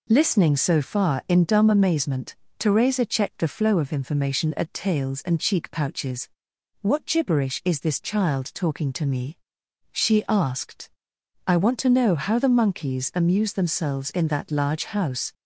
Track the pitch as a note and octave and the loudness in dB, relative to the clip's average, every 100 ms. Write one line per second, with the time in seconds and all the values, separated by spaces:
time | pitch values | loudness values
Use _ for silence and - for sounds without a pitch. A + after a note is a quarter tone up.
0 | _ A#3 D#4+ - E3 C#3+ - D#3+ C#3+ G#3 | _ 2 4 2 4 2 2 0 0 -2
1 | F#3 C3+ - F3+ E3+ G#3+ G#3+ G3+ G3 D#3 | 0 -2 2 2 4 4 4 4 2 0
2 | C#3+ C3 - - - _ G#3+ G3+ B3+ C4 | -2 -4 -6 -16 -20 _ 0 2 2 0
3 | A#3+ - G#3 - D#3+ - G#3+ G3 C#3+ C#3+ | -2 -2 -2 -2 -4 0 0 2 0 -4
4 | C3 C#3+ C#3 C3+ D#3 - E3+ - G3+ D3+ | -2 -2 0 -2 -2 -2 -6 -4 -2 -2
5 | C3+ C3+ - E3 - F#3 - - C#3+ - | -2 -6 -4 -2 0 -4 -4 -4 -4 -4
6 | C3 B2 - _ _ _ _ _ G3+ D4+ | -6 -8 -10 _ _ _ _ _ -2 -2
7 | - E4 - D3+ C3+ - F#3 D#3 D#3+ - | 0 -2 0 0 0 -2 -2 -2 -2 -4
8 | - G#3 F3+ C3+ C3 - E3+ - C#3 - | -4 -2 0 0 -4 -4 -4 -2 -4 -2
9 | C#3+ B2+ B2+ - _ _ _ _ _ - | -2 -2 -6 -10 _ _ _ _ _ -4
10 | - G#3+ - G#3+ C#3 C3 - - - _ | 2 2 2 0 0 -4 -10 -16 -20 _
11 | _ _ _ _ - F3 G3+ B3+ C4 B3+ | _ _ _ _ 0 2 2 0 2 4
12 | A#3+ D#3+ - A#3 C4 A#3+ G#3+ - C#3 C3 | 4 0 0 0 2 2 2 0 -4 -4
13 | B2+ F3+ E3+ F#3+ G#3+ - F3 - D3+ C3+ | -4 0 2 2 0 -2 -2 -2 -2 -4
14 | C3+ F#3 D#3+ D3 - D3 C#3+ D#3 - G#3 | -4 -2 0 -2 -2 -2 -2 -2 -4 -4
15 | D#3+ B2+ - _ | -4 -4 -10 _